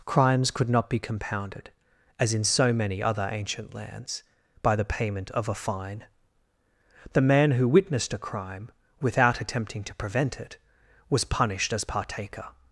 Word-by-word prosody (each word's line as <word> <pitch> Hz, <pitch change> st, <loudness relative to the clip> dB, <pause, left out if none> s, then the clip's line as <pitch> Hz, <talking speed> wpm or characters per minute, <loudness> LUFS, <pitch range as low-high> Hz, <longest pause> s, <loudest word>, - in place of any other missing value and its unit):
Crimes 130 Hz, -3 st, +4 dB
could 130 Hz, -4 st, -1 dB
not 115 Hz, -3 st, +2 dB
be 120 Hz, -, 0 dB
compounded, 105 Hz, -3 st, -7 dB, 0.5 s
as 115 Hz, -3 st, +2 dB
in 110 Hz, -1 st, -1 dB
so 120 Hz, +4 st, +5 dB
many 105 Hz, -4 st, -2 dB
other 105 Hz, -2 st, -1 dB
ancient 105 Hz, +1 st, -6 dB
lands, 115 Hz, +3 st, -9 dB, 0.4 s
by 110 Hz, -, +4 dB
the 105 Hz, -1 st, -1 dB
payment 100 Hz, -4 st, -4 dB
of 120 Hz, -2 st, -3 dB
a 105 Hz, -, -2 dB
fine. 100 Hz, +1 st, -7 dB, 1.1 s
The 145 Hz, -, +5 dB
man 140 Hz, +2 st, +6 dB
who 125 Hz, 0 st, +3 dB
witnessed 170 Hz, -, +4 dB
a -, -, -4 dB
crime 95 Hz, +1 st, -9 dB, 0.3 s
without 120 Hz, -1 st, +4 dB
attempting 110 Hz, -3 st, -5 dB
to 100 Hz, -, -10 dB
prevent 110 Hz, +6 st, -2 dB
it -, -, -13 dB, 0.5 s
was -, -, +2 dB
punished 95 Hz, -2 st, 0 dB
as -, -, -1 dB
partaker. -, -, -7 dB
110 Hz, 155 wpm, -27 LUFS, 105-125 Hz, 1.1 s, man